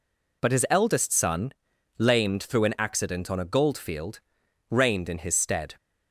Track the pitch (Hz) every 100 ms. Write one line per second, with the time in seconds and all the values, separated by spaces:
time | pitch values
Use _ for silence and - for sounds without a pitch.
0 | _ _ _ _ 117 127 - 175 220 135
1 | - - 90 82 127 _ _ _ _ -
2 | 113 120 101 98 - 117 107 - 107 -
3 | 92 90 87 92 87 131 147 131 - 76
4 | 85 - _ _ _ _ _ 117 131 98
5 | 87 85 90 - - 90 76 - _ _
6 | _